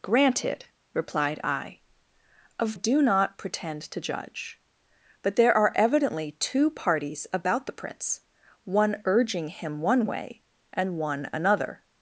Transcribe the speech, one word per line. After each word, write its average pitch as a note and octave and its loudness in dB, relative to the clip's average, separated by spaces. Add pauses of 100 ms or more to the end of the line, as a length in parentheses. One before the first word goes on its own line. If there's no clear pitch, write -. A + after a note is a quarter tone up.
"Granted!" B3+ 0 (300)
replied D#3 -2
I. C#3 -6 (760)
"Of A3 -2
do A#3+ 0
not G3 2
pretend D#3 -8
to - -8
judge; - -8 (640)
but G3+ 0
there A#3+ 6
are G#3+ 4
evidently A3 2
two D4+ 2
parties D3+ -2
about F#3+ -2
the - -10
prince, - -8 (420)
one G#3 2
urging F#3+ 2
him D3+ -8
one A#3 4
way, - -8 (300)
and F#3 -2
one D3 -4
another. F3 0 (180)